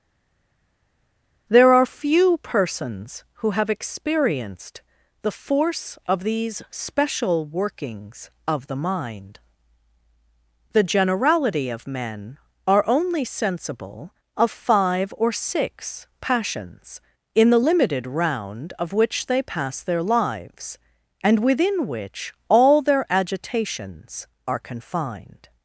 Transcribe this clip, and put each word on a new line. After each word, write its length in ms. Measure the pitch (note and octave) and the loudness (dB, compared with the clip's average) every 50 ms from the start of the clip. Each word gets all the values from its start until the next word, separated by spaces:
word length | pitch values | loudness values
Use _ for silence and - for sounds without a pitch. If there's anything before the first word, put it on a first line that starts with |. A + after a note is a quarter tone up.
| _ _ _ _ _ _ _ _ _ _ _ _ _ _ _ _ _ _ _ _ _ _ _ _ _ _ _ _ _ _ | _ _ _ _ _ _ _ _ _ _ _ _ _ _ _ _ _ _ _ _ _ _ _ _ _ _ _ _ _ _
"There 220 | G#3+ A#3+ B3+ B3+ | 8 8 10 10
are 140 | B3+ B3+ B3+ | 8 6 6
few 500 | - - - - C#4+ D4+ E4+ F#4 F#4 F4 - | 2 -2 -6 -2 2 4 6 6 6 4 2
persons 840 | - - - G#3+ F#3 - - - D3+ B2 G#2+ F#2+ G#2 - - - _ _ _ | -2 -2 0 0 0 0 -2 -8 -6 -6 -6 -8 -10 -12 -14 -18 _ _ _
who 160 | - - A3 | -4 -4 -2
have 180 | F3+ G#3 G#3+ G3+ | 0 0 -2 -2
experienced 1120 | G#3+ _ - - - - _ D4+ D#4+ D#4+ C#4+ A3 D3+ C3 A#2 G2+ F#2 - - - _ - _ _ _ _ _ _ _ _ | -2 _ -6 -12 -12 -6 _ -2 0 0 0 0 0 -2 -6 -8 -10 -14 -16 -20 _ -20 _ _ _ _ _ _ _ _
the 100 | - A3 | -6 -6
force 680 | - - - - C#4+ C#4 D#4 E4+ D#4+ - - - - - _ | -6 -6 -4 -2 0 2 2 0 -2 -6 -10 -14 -18 -12 _
of 160 | - F#3+ F3+ | -2 -2 -2
these 400 | F#3 G#3+ A3+ A3+ A3+ A3+ G#3 - - _ | 0 -4 -2 -2 -4 -4 -6 -10 -14 _
special 760 | - - - - _ - D4 C#4+ - - A#3+ G3 F3 E3 D#3 | -14 -12 -12 -6 _ -2 -2 0 -2 -4 0 0 0 0 -2
workings 840 | D3 D#3 F3+ G3+ G3+ _ - D3 B2 A2 G2+ G#2 G#2 A#2+ - - - _ _ _ | -4 -4 -4 -4 -4 _ -8 -10 -8 -8 -10 -12 -16 -16 -18 -20 -20 _ _ _
of 200 | - - B2 B2+ | -4 -4 -4 -4
the 100 | - C3+ | -6 -6
mind. 640 | C3+ D#3 F3+ F#3+ F3 C#3 A#2 A2 G2+ G2 G2 G#2 - _ _ _ _ _ _ _ _ _ _ _ _ _ _ _ _ _ _ _ _ _ _ _ _ _ _ - | -4 -2 -2 -2 -4 -4 -6 -8 -10 -14 -16 -20 -20 _ _ _ _ _ _ _ _ _ _ _ _ _ _ _ _ _ _ _ _ _ _ _ _ _ _ 2
The 100 | A3 G3+ | 2 2
generality 880 | F3 - G3+ F#3+ F#3 F#3+ F#3+ A#3+ D4 A3+ - D4 A3+ D3+ D3+ C3+ B2 | 4 2 2 2 2 2 2 2 2 2 2 2 0 0 -2 -2 -2
of 180 | A#2 A2+ - C#3+ | -6 -6 -6 -6
men 480 | C3+ B2+ B2 A2+ A2 G#2 G2+ A2 C#3 - _ _ _ _ _ | -6 -4 -4 -6 -6 -8 -10 -12 -14 -18 _ _ _ _ _
are 200 | - G3 G3+ - | 2 2 4 4
only 380 | - B3 D4+ F4+ F#4 E4+ D#4 B3+ | 4 2 2 2 0 -2 -2 -2
sensible 880 | - - - B3 G3 F3+ E3+ - - C3 - G2 G2 A2 G#2+ C#3 F#3 _ _ _ _ _ | -4 -4 -4 -2 -2 -2 -4 -6 -10 -8 -8 -10 -12 -12 -14 -16 -16 _ _ _ _ _
of 140 | - A3+ A3+ | 0 0 0
five 640 | - - - - A3+ G3+ F#3+ F3+ F3+ F#3 G3 G3 - | 0 -6 2 2 4 4 4 2 0 -2 -2 -6 -2
or 160 | - A3+ A#3 | -2 -2 -2
six 760 | A3 - - - - E4+ A#3 - _ - - - - - - _ _ _ | -2 -4 -8 -4 -2 -2 -2 -2 _ -12 -16 -16 -16 -16 -20 _ _ _
passions, 800 | - - B3+ A#3 G#3+ - - A#2 F#2+ F2 E2+ - _ - - - _ _ _ _ _ _ _ | -2 -2 0 0 0 -4 -6 -8 -8 -10 -16 -20 _ -20 -20 -20 _ _ _ _ _ _ _
in 140 | G#3+ A3+ A#3 | 4 6 6
the 160 | A#3+ A#3 | 6 4
limited 460 | A#3+ D4+ F4 F4 C4+ D#3+ D3 B2+ A#2+ | 4 4 4 4 2 2 0 -4 -4
round 680 | C3 C3 D#3+ F3 E3 C#3 A#2 G2+ G2 G#2 A2+ C#3 F#3 - - | -4 -4 -2 0 0 -2 -2 -4 -8 -8 -8 -10 -10 -6 -6
of 140 | F3 D#3+ F#3 | -6 -2 2
which 340 | G#3+ A3+ A#3 - - - | 0 0 0 0 -8 -4
they 160 | - B3 C4 C4 | -2 -2 -2 -2
pass 400 | - - E3+ C#3+ C3 - - - | -4 -4 -4 -4 -4 -6 -8 -4
their 180 | - F3 E3+ | -2 -2 -2
lives, 800 | E3 G3 A#3 A#3+ G3+ C3+ A2 F#2+ F2 - _ - - - - _ _ _ _ _ _ _ _ _ | 0 2 2 2 2 0 -4 -6 -10 -16 _ -18 -16 -16 -16 _ _ _ _ _ _ _ _ _
and 160 | - G3+ A3+ | 2 2 2
within 480 | G#3 A3 C4 C4+ A#3+ E4+ G4+ G4+ F#4 C4+ | 4 2 2 2 2 0 0 0 -2 -2
which 480 | E3 B2+ A2 G2 - _ - - - - _ _ | -4 -4 -6 -6 -8 _ -14 -14 -14 -16 _ _
all 340 | _ G3+ A#3 B3+ C4+ D4 D4+ | _ 6 6 8 6 6 4
their 240 | C4+ D4 C#4 C4+ - | 4 2 0 0 0
agitations 1160 | _ F3+ F#3+ F#3+ - G3 F#3 - - - A#3 A3 - - - G#2 F#2+ F2 D#2 - - - - - _ _ _ _ | _ 0 0 0 0 -4 -8 -6 -4 -4 -4 -4 -4 -6 -8 -10 -12 -12 -14 -18 -16 -16 -16 -16 _ _ _ _
are 120 | - C3 - | -4 -4 -4
confined. 920 | - - B2 A#2 - - - F3 D3 B2+ A2 F#2 - - - _ - _ _ _ | -4 -8 -10 -10 -8 -4 -4 -2 -2 -2 -6 -10 -12 -18 -20 _ -20 _ _ _